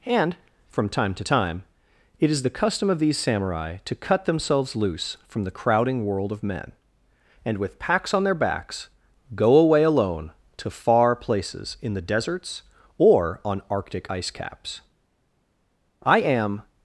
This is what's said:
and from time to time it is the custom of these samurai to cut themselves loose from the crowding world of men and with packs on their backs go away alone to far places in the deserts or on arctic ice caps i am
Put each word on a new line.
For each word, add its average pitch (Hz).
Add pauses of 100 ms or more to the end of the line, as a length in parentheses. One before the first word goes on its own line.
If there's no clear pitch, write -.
and 190 (320)
from 107
time 104
to 98
time 95 (540)
it 156
is 143
the 127
custom -
of 175
these 151
samurai 90
to 101
cut -
themselves 143
loose 98 (100)
from 107
the 92
crowding 120
world 101
of 104
men 101 (720)
and 110
with -
packs -
on 196
their 196
backs 95 (460)
go 110
away 156
alone 95 (260)
to -
far 120
places -
in 110
the 98
deserts 117 (340)
or 101
on 98
arctic 98
ice 92
caps - (1200)
i 170
am 113 (180)